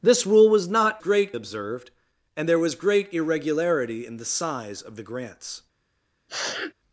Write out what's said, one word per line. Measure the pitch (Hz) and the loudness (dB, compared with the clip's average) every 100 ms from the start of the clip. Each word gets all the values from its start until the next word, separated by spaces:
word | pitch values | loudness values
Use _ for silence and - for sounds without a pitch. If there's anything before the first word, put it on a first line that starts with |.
This | 196 247 | 4 4
rule | 190 214 214 | 6 6 8
was | 214 175 | 6 2
not | 220 214 214 | 2 0 0
great | 175 208 202 | 0 2 0
observed, | 120 101 107 101 123 - _ _ _ _ - | -6 -8 -8 -6 -8 -12 _ _ _ _ -6
and | 160 | 0
there | 165 | 2
was | 165 | 2
great | - 185 202 202 | -2 2 2 0
irregularity | 170 160 156 147 151 170 156 120 113 120 | -4 -2 -2 0 -2 0 0 -2 -6 -10
in | 113 | -10
the | |
size | 117 - 165 131 107 101 | -6 -4 -4 -6 -10 -12
of | - 110 | -14 -16
the | |
grants. | 101 123 120 87 - - _ _ _ _ _ _ _ - - - 330 _ _ | -10 -10 -10 -14 -16 -16 _ _ _ _ _ _ _ -8 -6 -6 -10 _ _